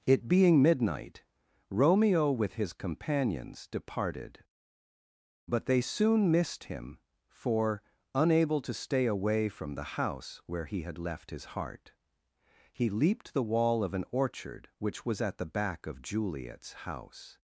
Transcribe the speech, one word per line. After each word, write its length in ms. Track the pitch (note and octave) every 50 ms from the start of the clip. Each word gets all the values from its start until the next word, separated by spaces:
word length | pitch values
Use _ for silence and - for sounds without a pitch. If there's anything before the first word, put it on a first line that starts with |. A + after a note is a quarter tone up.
| _
It 200 | - C3+ - A#2
being 360 | A#2 F3+ F#3 F#3+ F3+ E3 C#3+ C3
midnight, 580 | D#3+ E3 B2+ A#2+ G2 D2+ A#1+ A1 - - - _ _ _ _ _ _ _ _ _ _
Romeo 640 | F#2+ G2+ C3+ D#3+ F#3 G#3 A3 G#3+ F#3 E3 D3+ D3
with 240 | C#3 A2+ G#2+ F#2+ -
his 180 | - G#2+ E2+ -
companions 920 | - - F#2 D#2+ - - - D3 C#3+ C3+ A2+ E2+ C2 A#1 G#1+ - - -
departed; 760 | _ - F#2+ - - - B2 G#2 F2+ D#2 C2+ A#1 A1 - - _ _ _ _ _ _ _ _ _ _ _ _ _ _ _ _ _ _ _ _ _
but 200 | - A#2 A#2 -
they 120 | - C3 B2+
soon 520 | A#2+ - - - G#3+ A3 A3+ A3 G#3 F3
missed 320 | D#3+ E3+ F3 - - - -
him, 340 | - D#2 B1+ A#1 C2 C#2+ - _ _ _ _ _
for, 560 | _ _ - - B2+ A2+ A2 A2 A2 G#2+ G2+ _ _ _ _ _ _ -
unable 460 | C3+ D#3 E3+ D#3+ E3 E3 D3 D#3 D3
to 120 | - - A2+
stay 320 | - - - C#3 C3 B2+
away 420 | A#2 G#2 G2 G2 G#2+ G#2+ A2 A2
from 280 | G#2 - - F2 D2 C#2+
the 260 | C#2 D2 - - -
house 400 | C3+ G#2+ D2 C2 - - - - _
where 180 | - E2+ E2+ D#2+
he 160 | D2+ G#2 F#2
had 160 | D#2+ E2+ D#2
left 320 | D#2+ E2+ E2+ E2 - - -
his 240 | D#2+ C#2+ - - -
heart, 380 | G2+ E2 B1 G#1 - _ - _ _ _ _ _ _ _ _ _ _ _ _ _ _ _ _ _
he 160 | - B2 G#2+
leaped 460 | G2 G#2+ C3+ F3+ A3+ - - - _
the 80 | C#3 A#2+
wall 400 | G#2+ A2 A#2 A#2 A#2 A#2 A2+ G#2
of 100 | F2 E2+
an 100 | F#2+ G2+ _
orchard 600 | - C3 C3+ B2 - - - C#2+ A#1 G#1+ - - _ _
which 260 | G#2+ G#2+ - - -
was 160 | A#2+ A2 F#2+
at 160 | A#2 G2+ -
the 80 | - F#2
back 400 | D#2+ - G#2 G#2 G2 E2+ - -
of 160 | D#2+ C#2+ C2
Juliet's 720 | B1+ - G2 A2 G#2+ F#2+ D#2 C#2 B1 A#1+ A1 - - - -
house. 640 | - - F#2+ D#2+ B1+ G#1+ G1+ - - - - - _ _ _ _